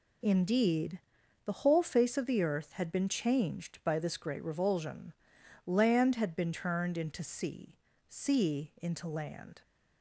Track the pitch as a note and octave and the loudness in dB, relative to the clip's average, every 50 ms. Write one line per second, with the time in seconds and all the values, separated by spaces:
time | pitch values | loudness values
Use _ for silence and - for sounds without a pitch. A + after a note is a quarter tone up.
0 | _ _ _ _ - G#3+ G3 F#3 F3+ E3+ A#3 B3+ A#3+ F3+ E3 D#3 D#3+ D#3+ F#3+ - | _ _ _ _ 0 2 4 4 2 2 2 2 2 2 2 0 -2 -4 -8 -12
1 | _ _ _ _ _ _ _ _ _ - G3 - - C#4 D4 E4+ E4+ - - A#3+ | _ _ _ _ _ _ _ _ _ -8 -8 2 4 6 6 6 4 4 2 2
2 | B3 A#3+ - C#4+ B3+ B3+ B3+ G#3+ F3 D#3 D3 D3 D3+ - - - F3+ E3 - F#3 | 2 4 0 -4 -2 0 0 2 2 2 0 -2 -6 -8 -6 -6 -4 -2 0 -2
3 | F#3+ G3 - - - A#3+ B3+ C4+ G3+ D#3 C#3 - - - - - _ E3+ D#3 D#3+ | 0 0 -2 0 0 2 2 2 2 0 -2 -6 -10 -14 -18 -4 _ 0 0 0
4 | E3 E3+ - - - D#3+ C#3 - - E3 D3+ D#3 F3+ G3+ G3 E3+ D#3 D3 - - | 0 -2 -4 -4 -6 -6 -6 -4 -6 -6 -4 0 0 0 0 0 -2 -6 -8 -10
5 | - - - _ _ _ _ _ - - - - _ - F3+ G3 A3 A3+ A#3 B3 | -14 -16 -18 _ _ _ _ _ -20 -20 -20 -14 _ 0 2 4 4 6 6 4
6 | B3+ C4 B3 A3+ A3+ F3+ D#3+ - F3 E3+ D#3+ - - F3+ E3+ E3+ F3 F3+ F3 E3 | 4 4 2 2 -2 -2 0 -2 -2 -2 -2 -4 -4 -2 -2 -2 -2 -2 -2 -4
7 | D#3+ D#3 - - D#3+ - - - - C#3+ - - - - - _ _ _ _ _ | -4 -6 -6 -8 -8 -8 -6 -4 -4 -4 -6 -8 -14 -18 -20 _ _ _ _ _
8 | _ _ - - - - C#4 C4 G3+ D#3+ D3 C#3 D3+ - _ - - F3 E3+ - | _ _ -10 -6 0 2 2 4 4 2 2 -2 -4 -8 _ -6 -4 -4 -4 -4
9 | - E3+ D3+ D#3 D3+ C#3+ - - - - - - _ _ _ _ _ _ _ _ | -6 -6 -4 -4 -6 -6 -8 -12 -14 -16 -18 -20 _ _ _ _ _ _ _ _